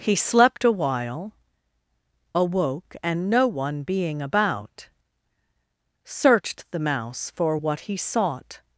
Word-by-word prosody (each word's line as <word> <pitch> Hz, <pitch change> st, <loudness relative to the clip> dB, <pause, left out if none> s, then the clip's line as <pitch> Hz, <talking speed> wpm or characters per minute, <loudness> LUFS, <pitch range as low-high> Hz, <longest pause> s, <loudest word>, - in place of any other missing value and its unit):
He 210 Hz, -, +2 dB
slept 235 Hz, +3 st, +5 dB
a 240 Hz, -, +7 dB
while, 140 Hz, -, -3 dB, 1.0 s
awoke 175 Hz, -4 st, -1 dB
and 170 Hz, +3 st, -2 dB
no 250 Hz, +3 st, +5 dB
one 145 Hz, -, -4 dB
being 170 Hz, -2 st, -3 dB
about, 205 Hz, +10 st, -2 dB, 1.1 s
searched 275 Hz, -, +2 dB
the 170 Hz, -, -5 dB
mouse 130 Hz, -6 st, -4 dB
for 160 Hz, -3 st, 0 dB
what 150 Hz, -1 st, -3 dB
he 205 Hz, -, -6 dB
sought. 185 Hz, -, -3 dB
175 Hz, 115 wpm, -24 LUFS, 145-210 Hz, 1.1 s, a